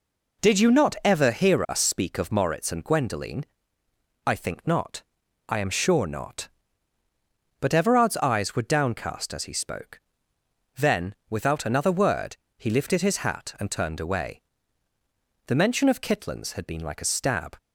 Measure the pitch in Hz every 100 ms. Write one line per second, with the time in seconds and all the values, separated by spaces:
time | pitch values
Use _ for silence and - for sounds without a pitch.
0 | _ _ _ _ 196 196 233 254 294 -
1 | 202 175 131 113 190 147 82 - - -
2 | 90 - 87 104 90 76 - 85 - 156
3 | 117 82 60 87 - _ _ _ _ _
4 | _ _ - 113 - 85 - 165 - -
5 | _ _ _ _ - 110 98 - - 170
6 | 90 71 57 - - _ _ _ _ _
7 | _ _ _ _ _ _ 135 156 175 247
8 | 233 - 139 107 98 - 113 151 131 107
9 | - - - 73 - - - 50 - -
10 | _ _ _ _ _ _ _ - 147 101
11 | 90 - _ 110 135 151 110 127 190 180
12 | 190 71 50 - _ _ 113 117 - 180
13 | 196 185 107 - - - 104 - 82 78
14 | 82 92 64 - _ _ _ _ _ _
15 | _ _ _ _ - 127 208 240 269 247
16 | - 214 - - 110 - 85 82 80 73
17 | - - 139 104 73 - _